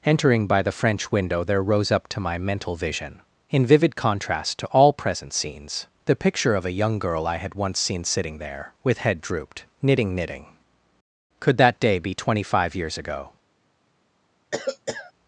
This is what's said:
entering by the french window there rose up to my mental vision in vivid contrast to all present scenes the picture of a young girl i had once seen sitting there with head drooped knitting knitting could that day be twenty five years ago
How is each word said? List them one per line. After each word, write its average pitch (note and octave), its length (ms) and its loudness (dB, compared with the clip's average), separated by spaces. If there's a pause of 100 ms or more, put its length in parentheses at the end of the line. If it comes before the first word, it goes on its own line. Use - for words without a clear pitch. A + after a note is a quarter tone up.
entering C3 440 4
by G2 160 4
the F#2+ 80 0
french G#2+ 400 0
window F2 320 0
there G2 180 0
rose G#2 300 2
up G2+ 160 0
to - 120 -6
my F2 200 -4
mental G2 360 -4
vision D#2 460 -8 (300)
in C3+ 160 2
vivid D3 280 6
contrast G2 640 -2
to - 100 -8
all C#3 260 6
present E2 380 -6
scenes D2 540 -8 (200)
the C3+ 100 4
picture C#3 400 0
of F2+ 100 -2
a F#2 60 -2
young G#2 260 0
girl E2 300 -2
i E2+ 100 -4
had F2 160 -8
once G2 260 -4
seen F2 240 -4
sitting D#2+ 360 -4
there C#2+ 340 -12 (100)
with B2+ 160 2
head F#2+ 220 0
drooped - 460 -8 (120)
knitting B2 360 2
knitting D2+ 320 -6 (920)
could C3+ 180 2
that B2 220 6
day G#2 200 2
be F2+ 160 -4
twenty G#2+ 280 0
five F2+ 300 0
years E2 240 -6
ago D2 360 -10 (1900)